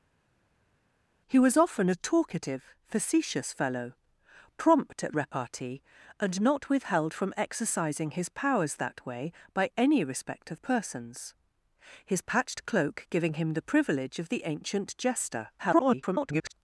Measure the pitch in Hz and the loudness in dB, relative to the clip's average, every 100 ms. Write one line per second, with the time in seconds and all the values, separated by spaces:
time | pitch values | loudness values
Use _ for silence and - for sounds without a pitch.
0 | _ _ _ _ _ _ _ _ _ _ | _ _ _ _ _ _ _ _ _ _
1 | _ _ _ 262 254 311 339 - 185 185 | _ _ _ 6 6 6 4 4 2 2
2 | - 330 311 165 - 131 - _ _ 220 | 2 2 2 -4 -4 -8 -8 _ _ -2
3 | - 320 - 147 - - 135 123 123 - | 2 2 2 -4 -4 -2 -2 0 -6 -12
4 | _ _ _ - - - - - - - | _ _ _ -20 -20 0 4 4 2 -6
5 | - 147 135 139 120 - 127 135 _ - | -2 -2 -2 -4 -6 -8 -10 -10 _ -20
6 | - - 202 185 220 294 - 277 - 175 | -20 -4 -2 2 2 2 0 0 2 0
7 | 156 - 196 202 208 - 226 - 160 147 | 0 -2 -4 -2 -4 -4 -4 -2 -2 -2
8 | 156 170 180 - 277 247 165 - 123 - | -4 -4 -6 -4 0 2 0 -2 -6 -6
9 | - 120 156 - - - 190 - 262 294 | -10 -8 -8 -10 -6 -2 -2 2 4 4
10 | 135 131 - 135 - 160 - - - 127 | 2 -4 -8 -12 -12 -12 -2 -2 -2 -10
11 | 117 123 - _ _ _ _ _ - - | -12 -14 -16 _ _ _ _ _ -20 -20
12 | - 180 - 220 - - - 208 151 - | -4 -4 0 -2 -2 -10 -2 0 0 -4
13 | - 175 165 151 160 156 - 294 285 139 | -4 -2 -2 -2 -2 -2 0 0 2 -2
14 | 135 - 165 247 - 151 - 202 196 - | -2 -8 -6 -4 -4 -6 -4 -4 -6 -4
15 | 247 240 - 117 110 _ 190 311 262 170 | -4 -2 -6 -8 -10 _ 4 4 4 0
16 | - 185 - 151 - - | 0 -2 -2 -4 -4 -16